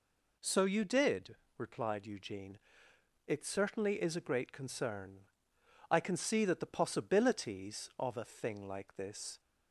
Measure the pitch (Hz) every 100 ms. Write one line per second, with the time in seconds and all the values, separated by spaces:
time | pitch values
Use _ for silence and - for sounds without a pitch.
0 | _ _ _ _ - 202 190 202 185 254
1 | 285 98 - - _ - 113 - 113 104
2 | 104 101 - 104 98 98 _ - - _
3 | _ _ - 147 - - 202 - 208 208
4 | 175 165 - 127 - - 135 - 131 101
5 | 95 95 98 _ _ _ _ - - 165
6 | - 175 - 220 202 160 - - 170 -
7 | 120 196 247 - - 95 95 - - -
8 | 127 120 107 - 123 101 98 98 98 -
9 | 98 104 - - _ _ _